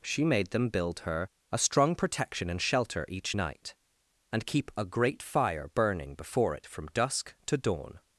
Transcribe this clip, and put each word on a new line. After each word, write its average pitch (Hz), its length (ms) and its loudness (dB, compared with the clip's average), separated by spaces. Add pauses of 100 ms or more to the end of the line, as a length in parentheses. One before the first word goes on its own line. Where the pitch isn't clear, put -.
She - 220 0
made 120 280 4
them 120 180 2
build 87 320 0
her 85 260 -2 (240)
a - 60 0
strong 147 380 4
protection - 540 -2
and 90 120 -2
shelter 117 460 0
each - 280 -4
night 90 420 -4 (560)
and 110 140 0
keep - 320 0
a 107 80 -2
great 117 380 0
fire 87 500 0
burning 90 420 2
before 85 400 0
it - 120 -14
from 78 240 -10
dusk - 460 -2 (120)
to 147 100 0
dawn. 92 420 -4 (200)